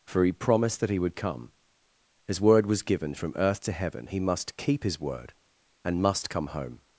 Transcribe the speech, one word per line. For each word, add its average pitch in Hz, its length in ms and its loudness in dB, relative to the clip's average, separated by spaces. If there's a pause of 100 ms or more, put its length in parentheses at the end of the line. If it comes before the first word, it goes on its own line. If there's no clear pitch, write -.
"For 92 200 2
he 92 60 4
promised 113 480 2
that 107 100 0
he 101 100 0
would 87 160 -2
come; 65 360 -8 (760)
His 95 140 -4
word 107 240 8
was 101 160 2
given; 78 320 -2
from 82 220 -8
earth 98 260 0
to 107 100 -4
heaven, 82 360 -6
He 98 120 -4
must 92 380 -2
keep - 280 -2
his 87 160 -2
word, 65 340 -8 (500)
and 87 180 0
must 98 280 0
come 78 180 -4
home. 64 320 -8 (180)